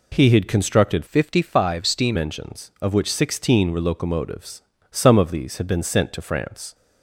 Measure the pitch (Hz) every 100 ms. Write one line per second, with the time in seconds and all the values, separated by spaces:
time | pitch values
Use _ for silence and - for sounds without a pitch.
0 | _ - 131 113 92 101 95 110 101 90
1 | - 147 156 180 165 131 92 87 - -
2 | 123 104 78 - - - - _ 101 101
3 | - - 151 - - 117 90 85 85 85
4 | 87 82 52 - - - _ _ _ -
5 | 131 110 85 85 65 - 92 90 80 104
6 | 80 - - 78 - - - _ _ _